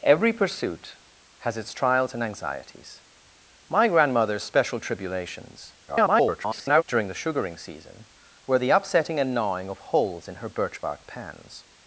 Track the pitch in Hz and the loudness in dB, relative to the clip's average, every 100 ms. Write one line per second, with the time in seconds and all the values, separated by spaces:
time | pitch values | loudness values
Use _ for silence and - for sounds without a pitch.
0 | - 156 226 226 190 - 113 82 - - | 6 6 4 2 -2 0 -6 -6 -14 -20
1 | - _ _ _ 120 110 104 - 127 127 | -20 _ _ _ -6 -6 -8 -2 2 2
2 | 131 120 113 101 76 69 - - 67 - | 0 -4 -6 -6 -8 -8 -12 -20 -20 -20
3 | _ _ _ _ _ _ _ 170 226 170 | _ _ _ _ _ _ _ 2 4 6
4 | 147 123 107 104 - 143 120 117 - 101 | 4 4 2 0 0 0 0 -4 -6 -6
5 | 95 92 90 - - - - - - - | -4 -6 -6 -12 -16 -20 -20 -20 -4 2
6 | 311 214 110 82 104 - - 151 - 120 | 4 4 4 0 -4 -6 2 2 4 0
7 | 101 92 160 143 95 82 - 78 - 95 | 0 -4 -4 -2 -4 -8 -14 -16 -16 -20
8 | 110 - - - - 127 127 175 - 170 | -20 -20 -20 -18 0 2 4 2 4 0
9 | 156 156 131 123 107 92 95 98 - 160 | 0 -2 0 0 -2 -2 -6 -10 -2 0
10 | 107 85 - 92 113 107 95 - 78 73 | 0 -4 -10 -10 -8 -4 -4 -2 -8 -8
11 | - 123 92 50 - - - _ | -12 -14 -14 -14 -18 -20 -20 _